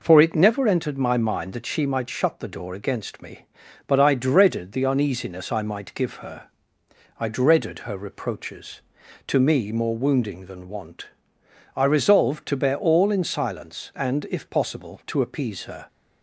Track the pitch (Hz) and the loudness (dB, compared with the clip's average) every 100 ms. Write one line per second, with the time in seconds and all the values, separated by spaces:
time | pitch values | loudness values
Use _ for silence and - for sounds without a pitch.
0 | - 156 160 160 190 240 254 175 151 135 | 10 8 8 6 4 4 2 2 0 -2
1 | 127 123 110 95 87 120 - - 143 131 | 0 2 0 -2 -4 -8 -6 -2 0 -2
2 | 127 - 165 - 107 92 90 95 123 120 | -4 -2 -2 -2 -10 -8 -8 -6 -4 -4
3 | - - - - _ _ - - - 135 | -6 -14 -18 -18 _ _ -20 -20 0 4
4 | 143 135 127 151 196 104 92 131 131 135 | 4 4 2 6 4 2 -6 -2 0 0
5 | 143 127 104 90 - 113 107 104 101 - | 0 -2 -6 -8 -4 -4 -2 -6 -8 -4
6 | 127 - - - - _ _ _ _ _ | -4 -4 -12 -14 -18 _ _ _ _ _
7 | _ _ 117 117 131 160 110 - - 98 | _ _ -4 2 4 4 2 -10 -8 -8
8 | 101 - - 107 - 90 - - _ _ | -8 -6 -6 -6 -10 -14 -16 -20 _ _
9 | - - - 135 135 147 104 113 117 117 | -20 -20 -2 2 4 2 0 -2 -2 -2
10 | 139 135 110 87 92 92 90 101 85 82 | 0 0 0 -8 -14 -14 -12 -12 -12 -18
11 | - _ _ _ _ _ _ - 139 147 | -20 _ _ _ _ _ _ -2 2 2
12 | - 202 123 160 - 135 135 143 - 165 | 4 4 4 -2 -4 0 0 0 2 4
13 | 202 202 170 - 120 85 78 - - - | 4 0 -2 -2 -4 -6 -12 -16 -16 -4
14 | 131 143 - 175 - 160 127 - 85 87 | -2 -2 -2 -8 -2 -2 -2 -6 -12 -14
15 | - 143 120 - 123 98 - 78 76 _ | -4 -2 -2 -2 -6 -6 -12 -14 -16 _
16 | _ _ | _ _